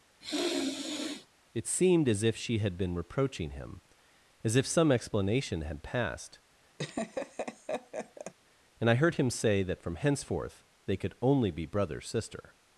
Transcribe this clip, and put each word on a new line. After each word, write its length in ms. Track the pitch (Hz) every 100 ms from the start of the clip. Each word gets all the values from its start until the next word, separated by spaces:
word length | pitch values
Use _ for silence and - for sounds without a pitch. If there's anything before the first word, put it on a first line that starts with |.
| _ _ - 302 349 277 269 - 311 302 320 - - _ _
It 140 | 117 -
seemed 400 | - 185 170 135
as 160 | 101
if 120 | 113
she 240 | - - 110
had 180 | 104 90
been 180 | 92
reproaching 560 | 87 82 - 135 - 78
him, 300 | 69 58 - _ _ _ _ _ _
as 120 | 117
if 100 | 120
some 260 | - - 160
explanation 720 | 123 - 110 98 123 - 87
had 220 | 78 76
passed, 560 | - 127 101 57 - - _ _ _ _ 147 - 220 - 277 - - - - - - - - - - _ _ _ _ _
and 120 | 113
I 40 |
heard 200 | 120 170
him 160 | 156 131
say 340 | - 117 98
that 180 | 92 85
from 140 | 90 85
henceforth 680 | 147 143 - 87 58 - _ _ -
they 120 | 95
could 160 | 95 -
only 280 | 127 143 107
be 160 | 80 76
brother 360 | 101 95 62
sister. 540 | - 117 - - - _ _